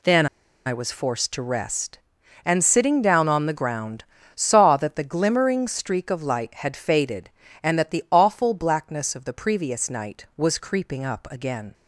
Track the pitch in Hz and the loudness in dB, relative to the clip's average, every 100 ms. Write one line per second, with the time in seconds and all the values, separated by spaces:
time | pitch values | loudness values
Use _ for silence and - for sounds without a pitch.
0 | - 170 147 _ _ _ 131 120 120 - | 4 4 2 _ _ _ -8 -6 -8 -4
1 | 135 117 - - 123 120 - - - - | -4 -2 -6 -6 -4 -4 -4 -8 -8 -14
2 | _ _ _ - - 180 170 240 262 294 | _ _ _ -8 -2 2 4 4 4 2
3 | 208 170 156 151 151 151 123 113 110 110 | 4 4 4 2 0 -2 -4 -4 -8 -12
4 | - _ _ - - 220 185 143 151 - | -16 _ _ -8 4 6 8 6 0 -4
5 | 139 170 202 240 262 254 254 - - 185 | -6 -2 0 2 0 0 -4 -6 -4 -4
6 | - 175 147 120 117 - 147 139 - 156 | -2 -4 -2 -2 -4 -6 -8 -6 2 2
7 | 135 101 - _ - - 156 165 156 170 | 2 -6 -12 _ -20 -6 -2 0 0 -4
8 | - 175 202 - 240 196 165 156 _ 151 | 2 6 6 2 -2 0 0 -2 _ -8
9 | 143 127 127 - 214 208 147 120 - 123 | -6 -6 -10 -4 -2 -2 -4 -6 -6 -6
10 | 107 - - - 160 - - 190 180 - | -8 -12 -20 -2 -2 -2 -4 -4 -4 -6
11 | 135 110 - 131 131 120 104 - | -6 -8 -10 -8 -6 -6 -10 -18